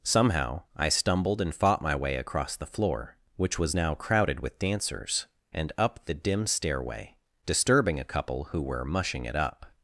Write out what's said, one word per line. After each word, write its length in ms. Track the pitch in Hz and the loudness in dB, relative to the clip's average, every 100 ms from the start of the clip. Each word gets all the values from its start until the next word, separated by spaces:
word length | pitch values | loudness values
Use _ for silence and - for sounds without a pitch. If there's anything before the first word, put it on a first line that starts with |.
Somehow 600 | - 110 120 82 62 76 - | 2 4 4 2 -2 -4 -10
I 140 | - 78 | -2 0
stumbled 520 | - - 92 92 104 | 2 2 2 2 0
and 120 | 87 | -2
fought 280 | - 98 95 | 4 4 4
my 140 | 78 | 0
way 200 | 71 69 | 0 0
across 400 | 67 64 - 69 | -2 -2 -4 -4
the 100 | - | -8
floor, 520 | - - 104 60 57 _ _ | -8 -2 0 0 -6 _ _
which 240 | - 92 - | -2 -2 2
was 160 | 80 | 0
now 200 | 87 82 | 2 0
crowded 460 | 76 - 110 101 65 | -2 2 4 4 2
with 180 | - _ | 0 _
dancers, 720 | 95 101 - - - - - _ _ | -2 0 -4 -6 -4 -6 -6 _ _
and 200 | - 78 - | -4 -4 0
up 280 | 113 - - | -2 -2 -8
the 80 | |
dim 320 | 78 101 98 107 | -4 -2 0 0
stairway, 720 | - 82 67 62 55 - _ _ _ - | -2 -2 -2 -4 -8 -12 _ _ _ -2
disturbing 540 | 78 - 135 104 76 | 0 4 4 4 -2
a 40 | |
couple 420 | 65 80 - 65 67 | -2 -4 -4 -6 -4
who 160 | 85 | -4
were 220 | 67 64 | -4 -4
mushing 420 | 65 92 - 65 60 | -2 -2 -2 -6 -4
it 100 | 71 | -2
up. 300 | 73 - - _ | -2 -6 -20 _